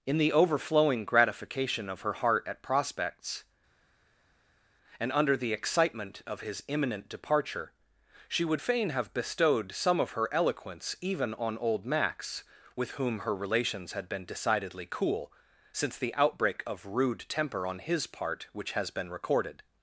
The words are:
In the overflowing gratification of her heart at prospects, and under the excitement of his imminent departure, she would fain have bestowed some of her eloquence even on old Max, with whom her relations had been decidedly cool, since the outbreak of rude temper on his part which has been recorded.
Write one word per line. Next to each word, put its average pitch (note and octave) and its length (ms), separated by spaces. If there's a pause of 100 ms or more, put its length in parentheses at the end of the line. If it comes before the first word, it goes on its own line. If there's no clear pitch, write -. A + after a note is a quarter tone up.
In C#3+ 100
the D#3 160
overflowing D3+ 720
gratification A#2 800
of F#2+ 140
her G#2+ 120
heart A#2 340
at G2 160
prospects, - 800 (1600)
and A#2+ 120
under C#3+ 220
the A#2 200
excitement A2+ 720
of G#2+ 160
his G#2+ 260
imminent C3 400
departure, B2 640 (560)
she - 160
would D#3 180
fain A#3 320
have C3 220
bestowed B2 600
some F3 260
of B2 120
her A2+ 200
eloquence B2 720
even C#3 320
on A2+ 240
old A2 280
Max, B2+ 580 (320)
with B2 160
whom B2 280
her G#2 160
relations G2+ 560
had G2 160
been F#2+ 160
decidedly G2 680
cool, G2+ 440 (400)
since - 240
the A#2+ 160
outbreak A#2 540
of G#2 180
rude A2+ 420
temper A#2+ 380
on F#2 140
his D#3 260
part - 480
which G#2 200
has G2 180
been F2+ 180
recorded. F2+ 540 (200)